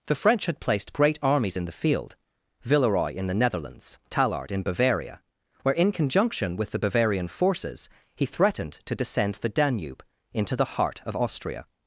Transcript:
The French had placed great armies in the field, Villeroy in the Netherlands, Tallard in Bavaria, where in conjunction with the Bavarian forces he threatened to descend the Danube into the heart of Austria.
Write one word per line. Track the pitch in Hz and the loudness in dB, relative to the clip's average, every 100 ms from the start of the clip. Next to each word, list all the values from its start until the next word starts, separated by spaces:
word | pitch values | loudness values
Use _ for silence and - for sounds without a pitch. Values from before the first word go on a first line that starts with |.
| - | -2
The | |
French | 147 202 233 - | 2 2 2 -2
had | 151 | -4
placed | - 104 - | 0 0 -2
great | - 147 151 | 2 2 4
armies | 135 143 104 90 | 2 2 0 -2
in | 87 | -6
the | |
field, | - 160 101 58 - _ _ _ _ | -2 0 0 -2 -18 _ _ _ _
Villeroy | 117 147 123 95 78 | 0 2 4 2 0
in | 87 95 | -2 -2
the | |
Netherlands, | 98 123 90 67 64 - - _ | 2 2 0 -8 -10 -12 -12 _
Tallard | - 127 80 67 | 0 0 0 -4
in | 98 | -2
Bavaria, | 92 87 127 95 67 - _ _ _ _ | -2 2 2 2 -4 -14 _ _ _ _
where | 135 | 0
in | 147 190 | 4 2
conjunction | 196 143 185 233 - 92 90 | 2 2 2 2 0 -2 -2
with | 104 | -2
the | 104 | 0
Bavarian | 101 117 113 98 87 | 0 2 2 2 -2
forces | - 185 175 78 - - _ _ | 0 0 0 -6 -8 -10 _ _
he | - 135 | -4 -4
threatened | - 202 - 82 - | 2 2 2 -8 -8
to | - 113 | -8 -4
descend | 127 - 101 101 | -2 0 0 0
the | 113 | -2
Danube | 123 147 117 76 65 - _ _ | 0 0 0 -4 -10 -18 _ _
into | 113 104 120 | -4 -2 0
the | 131 - | -2 0
heart | 87 - | -2 -2
of | - 101 | -8 -2
Austria. | - - - 60 - _ | -2 -2 -6 -8 -12 _